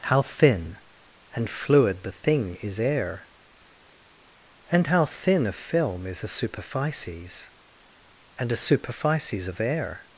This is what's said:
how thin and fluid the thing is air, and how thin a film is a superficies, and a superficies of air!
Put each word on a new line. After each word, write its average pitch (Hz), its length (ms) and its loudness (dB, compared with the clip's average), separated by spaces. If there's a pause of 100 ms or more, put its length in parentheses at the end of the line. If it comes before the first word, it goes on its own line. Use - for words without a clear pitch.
how 135 160 4
thin 95 560 4 (580)
and 117 140 -2
fluid 120 540 4
the 98 80 -6
thing 113 500 -2
is 101 180 -6
air, 110 480 -2 (1400)
and 175 160 4
how 165 200 4
thin 170 420 2
a 98 60 -2
film 95 540 -2
is 92 160 -6
a 110 40 -4
superficies, 98 1200 -6 (880)
and 120 140 -2
a 113 40 0
superficies 143 920 0
of 92 140 -6
air! 117 440 -4 (120)